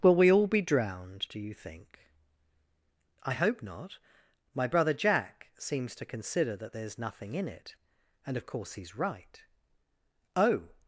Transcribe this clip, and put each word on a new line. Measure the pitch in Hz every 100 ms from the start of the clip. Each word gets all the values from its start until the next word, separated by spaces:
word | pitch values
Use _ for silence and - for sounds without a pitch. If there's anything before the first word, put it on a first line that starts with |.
"Will | 185
we | 175 185
all | 196 208
be | 214
drowned, | 180 139 107 92 92 98 -
do | 110
you | 104
think?" | 107 87 80 - - _ _ _ _ _ _ _ _ _ _ _ _
"I | -
hope | 127 180 247
not; | 104 87 180 - _ _ _ _ _
my | 135 127
brother | 170 156
Jack | 143 208 165 98 _ - _
seems | - 139 123
to | -
consider | - 113 - 180 135 98
that | 110
there's | 113 110 -
nothing | 113 - 104
in | 147 170
it, | 82 - - _ _ _ _
and | - 123
of | -
course | 127 98
he's | - 85
right | 101 190 98 - - _ _ _ _ _ _ _ _ _ 180
oh!" | 226 139 80 -